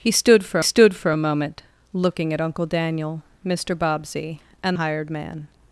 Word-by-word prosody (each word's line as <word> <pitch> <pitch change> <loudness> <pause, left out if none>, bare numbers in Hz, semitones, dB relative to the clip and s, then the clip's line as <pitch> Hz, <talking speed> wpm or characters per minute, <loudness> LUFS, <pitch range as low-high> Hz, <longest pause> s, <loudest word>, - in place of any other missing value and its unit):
He 230 - +2
stood 225 0 +6
for 200 -3 -2
stood 210 +5 +6
for 180 -3 -2
a 155 - +1
moment, 150 0 -2 0.3
looking 175 -3 -1
at 155 - -2
Uncle 160 +1 -3
Daniel, 160 -1 -3 0.2
Mister 180 0 -3
Bobbsey 155 -1 -4 0.2
and 185 -1 -1
hired 155 -1 -3
man. 150 0 -10
160 Hz, 170 wpm, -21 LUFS, 155-180 Hz, 0.3 s, stood